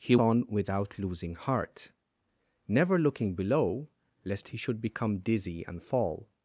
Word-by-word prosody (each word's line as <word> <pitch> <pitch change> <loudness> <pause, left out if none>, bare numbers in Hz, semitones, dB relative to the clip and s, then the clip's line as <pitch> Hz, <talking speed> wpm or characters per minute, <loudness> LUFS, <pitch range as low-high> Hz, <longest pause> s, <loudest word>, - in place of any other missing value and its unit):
He 125 - +6
on 115 +1 +5
without 100 -1 -2
losing 90 -3 -5
heart, 85 - -3 0.7
never 180 - +5
looking 130 - +2
below 120 - +1 0.3
lest 100 +1 -5
he 115 - -9
should 115 -1 -3
become 110 -2 -1
dizzy 90 -5 -1
and 85 -1 -10
fall. - - -1
105 Hz, 140 wpm, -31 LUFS, 95-120 Hz, 0.7 s, He